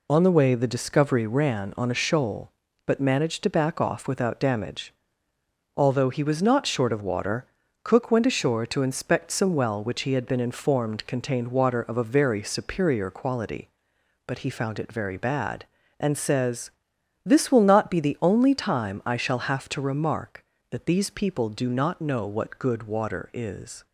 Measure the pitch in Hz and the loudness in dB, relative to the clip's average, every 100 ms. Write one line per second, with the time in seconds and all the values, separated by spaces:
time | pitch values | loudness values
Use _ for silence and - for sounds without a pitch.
0 | - 151 185 165 135 123 120 120 - 151 | 2 4 6 6 6 4 0 -2 0 2
1 | 139 127 110 123 151 110 98 - 123 120 | 4 2 2 0 0 -2 -6 -2 -2 -2
2 | - 165 120 98 98 _ _ _ - 135 | 0 0 0 -4 -12 _ _ _ -4 0
3 | 135 135 160 - 202 175 151 - - 120 | 2 2 0 -2 0 2 0 0 -2 -2
4 | - 131 120 - 139 117 95 - - _ | -6 -2 -2 0 0 0 -4 -10 -14 _
5 | _ _ _ _ _ _ _ - 143 135 | _ _ _ _ _ _ _ 2 2 4
6 | 131 139 143 156 208 262 - - 123 110 | 0 0 -2 2 2 2 0 0 0 0
7 | 98 90 92 113 - _ _ _ - 240 | -2 -2 -2 -4 -6 _ _ _ 2 2
8 | - 226 247 - 139 113 117 - 131 - | 4 2 2 0 0 0 -2 -2 -2 -4
9 | - 175 - - 196 156 120 104 107 123 | 0 0 0 -2 0 2 0 0 -4 -4
10 | 139 131 120 127 120 - - 135 113 110 | -2 -2 0 -2 -2 -2 0 0 0 -6
11 | - 127 - 123 117 127 131 120 113 120 | -6 -8 -2 -4 0 2 2 0 -2 -4
12 | 113 139 139 104 104 - - - 180 120 | 0 2 2 0 -4 -8 -6 -2 0 0
13 | 95 - 135 127 104 67 - _ _ _ | -2 -4 -4 -4 -6 -8 -12 _ _ _
14 | _ _ - 131 135 - 113 104 - 113 | _ _ -10 -6 -6 -4 -6 -4 -6 -6
15 | 101 92 120 143 104 58 - _ _ _ | -4 -4 -4 -2 -4 -8 -14 _ _ _
16 | 147 143 - 143 123 120 - _ _ _ | -2 -2 0 2 0 -4 -12 _ _ _
17 | _ _ 185 302 - 254 196 202 - 170 | _ _ 4 4 6 6 8 6 4 0
18 | 147 - 165 220 262 269 - 139 104 98 | 0 2 2 4 4 2 0 -2 -2 -6
19 | - 120 - 123 - 135 - - 135 139 | -4 -4 -2 -2 -2 -4 -4 -6 -4 -2
20 | 156 117 - - _ _ _ 120 - 180 | -2 -2 -6 -18 _ _ _ -6 0 0
21 | 202 - 196 160 110 104 127 123 151 - | 0 -2 -4 0 -4 -2 -2 0 -2 -2
22 | 151 127 101 104 110 - 131 113 110 107 | -4 -2 -2 -4 -6 -2 -2 -2 -4 -4
23 | 107 90 - - 110 95 113 - _ | -4 -6 -8 -8 -8 -8 -12 -18 _